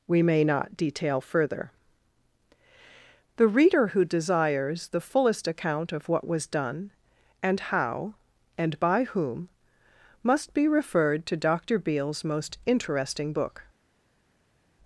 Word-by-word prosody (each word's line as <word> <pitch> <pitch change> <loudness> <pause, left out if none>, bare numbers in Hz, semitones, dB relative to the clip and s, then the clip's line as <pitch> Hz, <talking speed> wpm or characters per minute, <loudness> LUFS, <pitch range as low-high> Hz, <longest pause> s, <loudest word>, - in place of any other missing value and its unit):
We 170 -1 +4
may 160 -2 +5
not 150 +8 0
detail 145 -5 -1
further. 160 0 -1 1.7
The 230 - +7
reader 275 - +6
who 190 -2 +2
desires 160 -3 0
the 170 - -2
fullest 230 -1 +1
account 165 0 -3
of 155 +1 -7
what 165 -1 -1
was 160 -3 -2
done, 155 +7 -5 0.5
and 190 +1 +1
how, 195 +2 -2 0.4
and 160 -2 -2
by 185 +9 +3
whom, 175 - -4 0.7
must 260 +5 +1
be 300 0 +3
referred 170 - +2
to 180 - -1
Doctor 165 +7 +1
Beale's 150 -3 -3
most 155 -1 -4
interesting 150 - -1
book. - - -5
170 Hz, 120 wpm, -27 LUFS, 155-200 Hz, 1.7 s, The